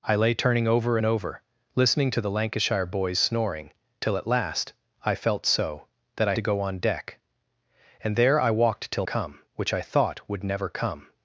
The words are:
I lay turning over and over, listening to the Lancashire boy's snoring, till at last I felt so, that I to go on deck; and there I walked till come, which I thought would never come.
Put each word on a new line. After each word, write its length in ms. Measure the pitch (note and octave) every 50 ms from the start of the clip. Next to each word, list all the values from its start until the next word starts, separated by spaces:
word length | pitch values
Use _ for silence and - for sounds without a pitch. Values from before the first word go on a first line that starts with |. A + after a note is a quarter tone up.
| -
I 120 | - G#2+
lay 180 | G#2 A2 A#2 A#2
turning 340 | - - B2+ A#2+ A#2+ A#2
over 300 | A2+ A#2 A#2+ A2+ A#2+ A#2
and 100 | A2+ A2
over, 360 | A2 A2+ G#2+ F#2+ D#2+ - - _ _ _ _ _ _ _
listening 360 | B2+ B2+ B2 - D3 C#3 C3
to 100 | - A#2+
the 100 | G2+ G2+
Lancashire 540 | G2 G#2+ A2 G#2+ - A2+ - - A2+ G2 F#2
boy's 340 | F2 G2 G2 F#2+ F#2 F#2 -
snoring, 520 | - - A2+ A#2 A2+ G2+ E2 D#2 D2 - _ _ _ _ _ _
till 180 | - A2 G2+
at 100 | F#2 -
last 460 | A2 A#2+ B2 G#2 E2 D#2+ - - - - _ _ _ _ _ -
I 120 | A2 G2
felt 300 | - - A2+ G#2+ G2 -
so, 420 | - - - G2 D#2 D2+ D2 - _ _ _ _ _ _
that 120 | - A2
I 80 | G2+ G2
to 60 | A2
go 200 | G2+ A2 G#2 G2+
on 180 | G2 G2 F#2+ F#2
deck; 400 | F#2 A2+ F#2 D2 - - - _ _ _ _ _ _ _ _ _ _ _ _ _ _ - _ _ -
and 120 | A2 G#2
there 240 | A#2 A#2+ C3 D3 D3+
I 120 | B2+ A#2+
walked 400 | A2 A2 A#2 A#2 G#2+ _ - -
till 140 | - A2+
come, 380 | F#2+ - - A#2 F#2 D2+ C#2+ - _ _ _
which 180 | - G#2 - -
I 80 | F#2
thought 400 | F2+ - - C#3+ B2 F#2 D2 - - -
would 140 | G2+ F#2+ G2
never 260 | G2 G2 G2 G2 F2+
come. 380 | - - - G#2+ D#2+ D2 - - _ _